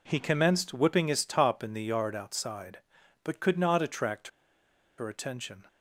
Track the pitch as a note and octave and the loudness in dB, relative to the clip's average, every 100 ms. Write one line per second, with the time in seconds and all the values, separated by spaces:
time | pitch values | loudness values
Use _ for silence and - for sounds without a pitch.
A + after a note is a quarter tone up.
0 | - D3+ - D3+ E3 F3+ - B2+ D#3 F3+ | -2 -4 0 4 4 4 -2 2 4 4
1 | D#3+ C#3 - - C3+ - A2 A2 A2 A2+ | 2 -2 0 4 4 2 -6 -6 -2 -2
2 | A2 G#2 G2+ - A#2+ G#2 F#2 G2+ _ _ | -2 -6 -8 -8 -8 -10 -14 -18 _ _
3 | _ _ - - F#3+ F3+ F3+ E3+ E3 - | _ _ -8 0 0 2 2 2 0 -2
4 | A#2 G#2 - _ _ _ _ _ _ _ | -4 -4 -12 _ _ _ _ _ _ _
5 | A2+ - C#3 B2 - G2 - _ | -10 -8 -10 -8 -12 -16 -20 _